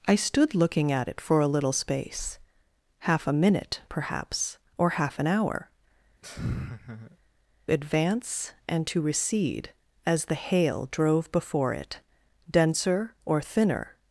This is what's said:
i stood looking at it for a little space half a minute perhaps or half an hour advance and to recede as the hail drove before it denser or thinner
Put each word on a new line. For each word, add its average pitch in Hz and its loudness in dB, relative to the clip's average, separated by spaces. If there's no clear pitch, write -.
i 202 8
stood 285 2
looking 165 2
at 131 0
it - -10
for 156 4
a 147 6
little 143 2
space - -6
half - 0
a 139 0
minute 175 2
perhaps - -6
or 175 2
half - -2
an 143 0
hour 196 -2
advance 160 -2
and 160 0
to 170 -2
recede 151 -2
as 165 0
the 156 -2
hail 156 0
drove 156 2
before 143 0
it - -12
denser 180 2
or 151 0
thinner - 0